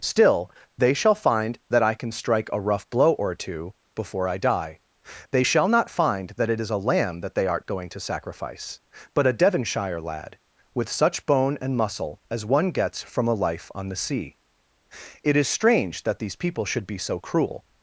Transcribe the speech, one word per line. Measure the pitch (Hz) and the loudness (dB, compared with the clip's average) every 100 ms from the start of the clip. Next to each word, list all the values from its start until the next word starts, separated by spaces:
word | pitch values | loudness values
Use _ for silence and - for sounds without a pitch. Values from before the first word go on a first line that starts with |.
"Still, | - - 202 95 90 - _ - | 0 4 6 4 -2 -12 _ 2
they | 127 | 2
shall | 139 220 | 4 4
find | 214 139 113 110 117 _ | 4 2 2 -2 -6 _
that | 120 | 4
I | 110 | 4
can | 113 117 | 0 -6
strike | 110 - 110 110 | -6 0 0 0
a | 107 | -2
rough | 101 101 - | 0 0 0
blow | 120 156 | 4 4
or | 156 101 | 4 -2
two, | 87 - 82 87 - _ | -4 -8 -8 -8 -12 _
before | - 101 95 92 | -10 -6 -4 -2
I | 95 | 0
die. | 127 101 80 80 _ _ - - - | 0 0 -4 -12 _ _ -20 -20 -2
They | 127 | 0
shall | 131 160 180 | 4 2 4
not | 233 220 | 2 0
find | - 151 98 92 98 | 0 0 0 -6 -2
that | 113 | -2
it | 110 | 0
is | 107 | -2
a | 104 | -2
lamb | 101 180 104 87 | 0 0 0 -4
that | 92 | -4
they | - 95 | -2 0
art | 85 - | -2 -4
going | 95 87 | -8 -6
to | 95 | -10
sacrifice, | - 80 - - 64 62 - - _ - - | -8 -8 -8 -10 -10 -10 -16 -16 _ -20 -4
but | - 131 | 2 2
a | |
Devonshire | 117 180 180 113 113 98 85 | 4 2 2 -2 -4 -4 -4
lad, | 80 78 73 - _ _ _ | -6 -8 -12 -20 _ _ _
with | 123 117 | -4 -4
such | - 151 - - | 2 2 2 2
bone | 135 135 147 | 2 2 -2
and | 135 123 | -2 0
muscle | 104 - 76 - _ | -2 -2 -8 -8 _
as | 117 | -8
one | 107 139 185 | 0 0 2
gets | 123 95 - | 0 -2 -4
from | - - 117 | -6 -2 0
a | |
life | 110 87 85 - | 2 0 -2 -8
on | - 98 | -8 -6
the | 92 | -6
sea. | - 135 80 _ _ _ _ _ _ - - - | -4 -4 -6 _ _ _ _ _ _ -20 -20 -4
"It | 151 | 2
is | 147 139 | 2 2
strange | - 220 220 95 - | 2 4 4 0 -4
that | 113 101 | -4 -2
these | 107 - | -6 -4
people | - 87 | -4 -2
should | 101 120 98 | -4 -4 -4
be | 98 | -8
so | - 90 | -4 -6
cruel. | - 170 131 - _ _ | -2 0 0 -4 _ _